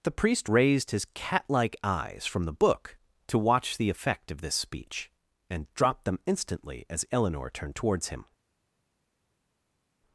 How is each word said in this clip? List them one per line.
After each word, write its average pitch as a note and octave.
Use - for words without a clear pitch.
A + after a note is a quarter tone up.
The D#3+
priest -
raised B2+
his G#2
cat -
like B2
eyes G2
from F2+
the D#2
book -
to -
watch A#2
the G#2+
effect -
of D2+
this D#2
speech, -
and E2
dropped B2+
them F#2+
instantly E2+
as -
Eleanor E2
turned -
towards G2+
him. -